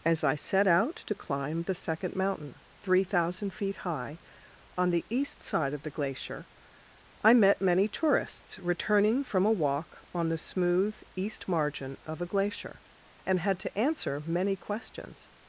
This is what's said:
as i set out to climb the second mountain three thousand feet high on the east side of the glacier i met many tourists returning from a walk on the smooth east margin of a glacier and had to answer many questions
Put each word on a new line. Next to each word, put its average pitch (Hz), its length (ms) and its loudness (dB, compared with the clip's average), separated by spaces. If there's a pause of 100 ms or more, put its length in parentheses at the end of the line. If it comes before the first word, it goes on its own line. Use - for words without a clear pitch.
as 165 180 2
i 143 120 2
set 196 320 0
out 196 300 4 (100)
to - 80 -2
climb 151 500 -2
the 185 100 -2
second 170 420 -4
mountain 185 400 -2 (260)
three 185 220 4
thousand 180 500 -2
feet 196 240 -4
high 147 420 -4 (580)
on 180 120 2
the 175 200 0
east 262 320 -2
side 147 320 0
of 147 80 -6
the 156 80 -6
glacier 139 580 -6 (760)
i 226 120 8
met 202 280 6
many 185 260 4
tourists - 720 -2
returning 208 640 2
from 190 220 2
a 220 60 4
walk 156 640 -2
on 165 140 0
the 165 100 0
smooth 180 640 0 (140)
east 196 320 -4
margin 147 580 -2
of 156 160 -6
a 175 40 -2
glacier 202 560 -4 (440)
and 185 140 2
had 185 200 0
to - 180 -4
answer 190 480 -2
many 180 300 0
questions - 760 -10 (180)